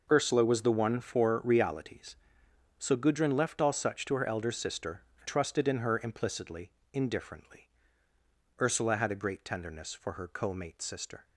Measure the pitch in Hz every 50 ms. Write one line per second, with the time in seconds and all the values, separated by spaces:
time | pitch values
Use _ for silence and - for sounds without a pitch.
0 | _ - 151 143 - - 127 120 117 113 120 110 107 123 113 110 110 110 120 123
1 | - - - 127 113 113 113 113 - 120 117 117 107 87 78 78 - - - -
2 | - - - _ _ _ _ _ _ _ _ _ _ _ _ _ - - 135 123
3 | 120 151 151 147 160 143 135 139 147 123 - - 160 143 139 - - 120 110 -
4 | - - 143 127 - 110 113 110 107 120 113 - - - - - - - 85 98
5 | _ _ _ _ - - - 147 135 - - 156 135 139 135 123 113 117 113 113
6 | - 113 - - - 101 - - 90 - 85 82 87 - _ _ _ _ - 139
7 | 135 120 110 95 - - - 78 - _ - - _ _ _ _ _ _ _ _
8 | _ _ _ _ _ _ _ _ _ _ _ - 127 123 - - 117 113 110 104
9 | 117 104 101 98 101 98 98 - _ - 113 90 85 82 78 78 80 - - -
10 | - 101 - - 90 85 _ - - 98 92 92 87 82 - _ - - - 87
11 | - _ - - _ _ _